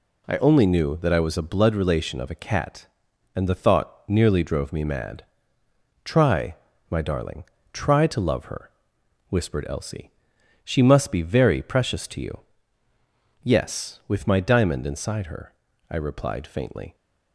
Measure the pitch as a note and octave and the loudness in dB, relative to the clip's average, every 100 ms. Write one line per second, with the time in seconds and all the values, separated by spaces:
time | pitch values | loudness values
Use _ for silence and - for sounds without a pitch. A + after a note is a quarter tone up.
0 | _ _ - F#2 C#3 D3+ G2 F2 D2 D#2+ | _ _ -6 2 4 6 6 4 0 -2
1 | E2+ E2+ E2 E2+ D#2+ F#2+ A2 G#2 F2+ D#2+ | 0 2 0 -4 -4 2 2 2 0 0
2 | - B1+ B1+ E2 - G2 - - _ _ | -2 -8 -10 -12 -4 -4 -4 -12 _ _
3 | _ _ _ F#2+ F#2 F#2 - F2 - _ | _ _ _ -4 -2 0 4 2 0 _
4 | - G#2 A2+ F#2 D#2+ D2+ C#2+ D#2+ D2+ C2+ | -2 4 4 4 0 -2 -4 -4 -4 -4
5 | G1+ G#1+ _ _ _ _ _ _ _ _ | -8 -12 _ _ _ _ _ _ _ _
6 | - E3 D3 D#2+ A#1 - _ _ _ E2+ | -2 2 4 2 -2 -10 _ _ _ -4
7 | D#2 C2+ G1+ G1+ - _ _ - - C#3+ | -2 -6 -8 -14 -18 _ _ -6 2 2
8 | D#3+ - E2+ B1+ - - - _ _ _ | 2 0 -2 -4 -8 -16 -16 _ _ _
9 | _ _ _ F2+ - D2+ - C2+ - - | _ _ _ -4 -2 -8 -6 -10 -10 -14
10 | - _ _ _ _ _ - - B2+ C#3 | -16 _ _ _ _ _ -4 4 6 6
11 | - F2+ E2 A#2+ B2 C#2 - C3 B2+ - | 4 -4 0 2 4 2 -2 -2 -2 -8
12 | - - B1 - _ _ _ _ _ _ | -10 -10 -10 -12 _ _ _ _ _ _
13 | _ _ _ _ B2 G#2+ - - - - | _ _ _ _ 2 2 2 -10 -12 -16
14 | - G2+ - F#2+ F#2 A#2+ G2 C2+ C#2 C#2+ | -4 -2 2 0 4 2 2 -2 -6 -6
15 | - G#2+ E2+ - - _ _ _ _ E2 | -6 -6 -8 -12 -16 _ _ _ _ -6
16 | D2 - A#1+ A1 D2 - C2 - F2 _ | -6 -6 -8 -8 -8 -10 -8 -10 -16 _
17 | _ _ _ | _ _ _